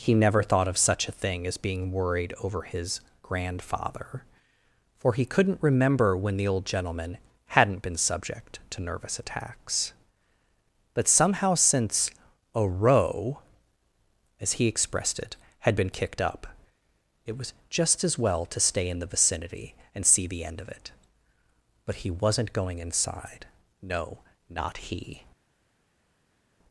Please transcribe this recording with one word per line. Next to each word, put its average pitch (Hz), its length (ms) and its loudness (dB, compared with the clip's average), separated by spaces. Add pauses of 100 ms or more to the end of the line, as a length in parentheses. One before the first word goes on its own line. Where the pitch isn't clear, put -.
He 120 140 4
never 107 260 6
thought 92 260 2
of 90 120 -2
such - 280 2
a - 100 -12
thing 90 280 -4
as 90 120 -4
being 92 340 -4
worried 87 500 0
over 98 220 -4
his - 380 -6 (200)
Grandfather, - 1000 -6 (720)
for 127 160 2
he 123 120 0
couldn't 190 360 2
remember 131 560 4
when 98 200 0
the 101 100 0
old 95 180 0
gentleman 87 540 -4 (300)
hadn't 101 340 4
been 90 140 -6
subject - 600 -4 (140)
to - 100 -8
nervous - 380 -6
attacks; - 760 -6 (1000)
but 151 120 2
somehow 190 460 4
since - 560 2 (460)
"a 107 120 2
row," 104 760 2 (1000)
as - 140 -2
he 120 120 2
expressed - 540 0
it, - 160 -10 (240)
"had 113 160 2
been 92 160 2
kicked - 280 -6
up," - 280 -4 (800)
it 113 100 -8
was 127 160 -10 (160)
just - 340 2
as 170 140 0
well 90 300 2
to - 120 -8
stay 90 300 2
in 85 100 -4
the 85 120 -8
vicinity - 640 -2 (180)
and 98 100 -8
see - 220 4
the 87 180 -6
end 80 160 -10
of - 120 -14
it. - 220 -16 (920)
But - 200 -6
he 98 60 -2
wasn't 104 440 0
going 92 260 -4
inside - 680 -6 (340)
no, 90 380 -4 (280)
not 82 300 -6
he! - 480 -10 (1400)